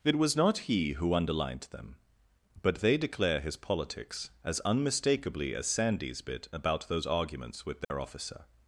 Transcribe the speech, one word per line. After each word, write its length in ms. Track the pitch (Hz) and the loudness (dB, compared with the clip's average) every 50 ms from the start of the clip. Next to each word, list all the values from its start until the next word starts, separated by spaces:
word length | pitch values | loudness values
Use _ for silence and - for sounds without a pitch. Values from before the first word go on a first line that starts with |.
| _ | _
It 140 | 151 147 | 2 4
was 180 | 151 156 147 143 | 4 2 4 4
not 340 | 147 165 202 214 - - - | 6 4 4 4 0 0 2
he 240 | 120 95 82 73 69 | 2 2 2 0 0
who 200 | 69 85 85 87 | 0 2 4 4
underlined 540 | 87 85 80 80 78 71 65 64 65 - - | 4 4 2 0 -2 -2 -2 -4 -8 -10 -12
them; 260 | - 60 57 52 - _ _ _ _ _ _ _ _ _ _ _ _ - | -14 -14 -14 -14 -18 _ _ _ _ _ _ _ _ _ _ _ _ 0
but 140 | - 92 87 | 0 0 2
they 200 | - 107 110 139 | 4 4 4 4
declare 440 | 151 160 - - - 98 87 80 73 | 4 2 -4 0 0 2 2 2 2
his 160 | 71 78 73 | 0 -4 -6
politics 720 | - - - 98 82 71 - - - - - - - - - - _ - | -6 -2 -2 0 0 0 -4 -6 -12 -10 -10 -10 -12 -12 -12 -14 _ -6
as 160 | 85 82 - | -4 -4 -2
unmistakably 960 | - 101 110 131 143 143 131 - - 139 139 135 - - - 76 71 67 53 | 0 2 2 2 2 0 0 0 2 2 2 2 0 -4 -4 -2 -4 -2 -2
as 100 | 55 - | -4 -2
Sandy's 540 | - - - 113 113 107 80 73 64 62 - | -2 0 0 2 2 0 0 -2 -6 -8 -8
bit 260 | - - 64 62 - - | -8 -8 -8 -8 -8 -10
about 340 | - 78 - 80 80 78 - | -10 -2 2 2 2 2 0
those 180 | - 85 82 - | -2 -2 -2 0
arguments 640 | 69 78 85 85 78 71 65 60 58 - - - | 0 0 0 0 -2 -6 -10 -10 -10 -12 -10 -8
with 140 | 76 69 - | -8 -6 -6
their 180 | - - 71 69 | -6 -4 -4 -4
officer. 460 | 67 - - - - - - - - _ _ _ _ | -4 -6 -8 -12 -10 -10 -12 -14 -18 _ _ _ _